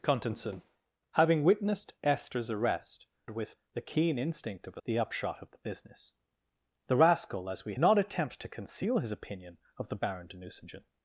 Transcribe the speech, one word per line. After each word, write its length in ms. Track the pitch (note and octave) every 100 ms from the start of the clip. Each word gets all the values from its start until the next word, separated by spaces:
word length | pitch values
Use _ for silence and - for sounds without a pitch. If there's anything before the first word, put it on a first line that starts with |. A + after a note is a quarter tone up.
Contenson, 600 | - C3 A#2+ G#2+ A2 F#2+ _ _ _ _ _
having 320 | - D#3+ D#3+
witnessed 500 | D3+ G#3+ G#3 - - _
Esther's 460 | D3 C#3+ - B2 A#2
arrest, 560 | G#2 A2+ F2 - - - _ -
with 260 | G#2+ G#2+ - _
the 60 | -
keen 380 | - D3+ E3 C3
instinct 480 | B2+ - A2+ F#2+ -
of 100 | -
a 40 |
the 140 | - A2+
upshot 400 | A2 - F#2+ -
of 100 | E2
the 80 | -
business. 540 | A2+ F#2+ - - - _ _ _ _ _ _ _ -
The 100 | B2+
rascal, 540 | D#3+ E3+ - G2 F#2+
as 140 | F#2+
we 100 | - G2+
not 200 | E3+ G#3
attempt 420 | G3 - D3+ -
to 80 | -
conceal 500 | - G2+ - G#3 B3
his 140 | A#2
opinion 460 | G#2+ - G2 F2+ E2+ _ -
of 100 | A2+
the 80 | G#2
Baron 320 | G#2+ F#2 F2
de 80 | F#2
Nucingen. 480 | F2+ - F2+ G2 _ _